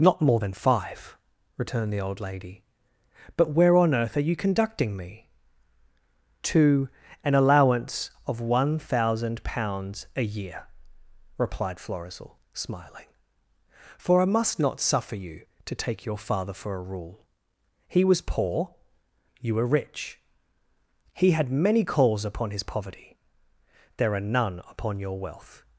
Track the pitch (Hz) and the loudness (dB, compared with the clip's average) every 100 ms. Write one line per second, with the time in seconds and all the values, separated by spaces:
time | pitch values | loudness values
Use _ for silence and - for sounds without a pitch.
0 | 170 - 147 117 101 95 131 113 - - | 6 6 2 2 0 -2 0 0 -2 -14
1 | - - _ _ _ - 123 120 107 104 | -18 -20 _ _ _ -8 -4 -2 -2 -4
2 | 95 95 98 95 95 95 _ _ _ _ | -4 -6 -8 -10 -12 -18 _ _ _ _
3 | _ _ - - 160 147 175 175 175 127 | _ _ -10 0 2 6 6 6 6 4
4 | 117 147 147 170 196 190 220 - 113 95 | 2 0 0 0 0 0 -2 -2 -4 -4
5 | 90 98 _ _ _ _ _ _ _ _ | -10 -16 _ _ _ _ _ _ _ _
6 | _ _ _ _ - 160 147 139 135 _ | _ _ _ _ 0 4 6 4 0 _
7 | - - 147 139 135 147 135 120 120 - | -20 -8 0 4 6 6 6 2 -2 -10
8 | - _ - 117 117 120 139 156 - 123 | -10 _ -8 -6 0 2 2 -2 -2 0
9 | 113 113 117 117 - - 107 98 98 98 | 0 0 -4 -4 -6 -4 -4 -4 -6 -10
10 | - - 110 104 95 - - - - - | -10 -6 -4 -4 -10 -12 -16 -20 -20 -20
11 | - - - - 117 - 95 90 - 92 | -20 -20 -20 -4 -4 -2 -6 -6 -8 -8
12 | 87 - - _ _ - - 90 87 - | -10 -14 -18 _ _ -12 -10 -10 -12 -20
13 | - _ _ _ _ _ _ _ - - | -20 _ _ _ _ _ _ _ -20 -10
14 | - 180 185 220 226 - 143 - - 131 | 2 4 4 0 0 0 -2 0 -2 -2
15 | - 104 90 80 - _ - 127 - 113 | -2 -10 -10 -14 -18 _ -10 -6 -6 -6
16 | - 104 - 98 95 95 107 95 92 95 | -6 -8 -2 -2 -2 -8 -8 -8 -6 -8
17 | 82 95 _ _ _ _ _ _ _ 180 | -10 -16 _ _ _ _ _ _ _ 2
18 | 185 180 - - 92 98 180 _ _ _ | 4 4 2 -2 0 -2 -6 _ _ _
19 | _ _ _ _ 120 110 120 139 - - | _ _ _ _ -2 0 2 0 -2 -14
20 | - - _ _ _ _ _ _ _ _ | -14 -16 _ _ _ _ _ _ _ _
21 | _ - 185 160 131 135 190 226 175 - | _ 2 2 4 0 0 2 2 2 4
22 | 127 107 104 - 110 104 - 107 98 - | 4 2 -4 -4 -6 -6 -6 -6 -8 -14
23 | - _ _ _ _ _ _ _ _ - | -20 _ _ _ _ _ _ _ _ -2
24 | 113 101 101 123 110 87 - - 110 101 | 0 0 0 0 0 -4 -14 -8 -6 -4
25 | 98 95 92 - - - _ | -6 -6 -8 -12 -20 -20 _